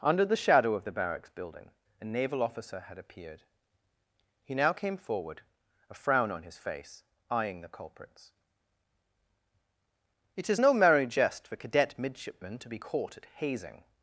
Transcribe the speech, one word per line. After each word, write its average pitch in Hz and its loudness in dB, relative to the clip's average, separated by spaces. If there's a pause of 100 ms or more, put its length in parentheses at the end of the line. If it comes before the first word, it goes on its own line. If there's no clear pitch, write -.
Under 180 4
the 208 2
shadow 127 6
of 98 -2
the 104 -6
barracks 87 -4
building 85 -12 (320)
a 107 -12
naval 127 -2
officer 117 -4
had 90 -14
appeared. 82 -16 (1000)
He 135 -10
now 143 2
came 196 -4
forward, 87 -6 (480)
a - -14
frown 123 0
on 85 -8
his 82 -18
face, - -10 (260)
eyeing 104 -2
the 85 -14
culprits. - -18 (2000)
It - -6
is 208 2
no 269 6
merry 165 6
jest 117 0
for 110 -8
cadet 135 0
midshipmen 123 -8
to 120 -16
be 113 -8
caught 110 -6
at - -20 (100)
hazing! 104 -6 (200)